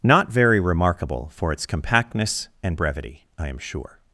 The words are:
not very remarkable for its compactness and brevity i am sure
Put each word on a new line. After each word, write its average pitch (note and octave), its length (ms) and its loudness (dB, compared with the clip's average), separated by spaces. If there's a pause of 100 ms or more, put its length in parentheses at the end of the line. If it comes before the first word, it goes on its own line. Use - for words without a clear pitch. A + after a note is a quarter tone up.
not C#3 280 4
very A#2 280 4
remarkable E2+ 720 0
for E2 200 -4
its - 160 -6
compactness A2+ 800 -2 (160)
and F2+ 120 -2
brevity D2+ 520 -4 (120)
i D2+ 120 -6
am C2 80 -10
sure - 420 -12 (140)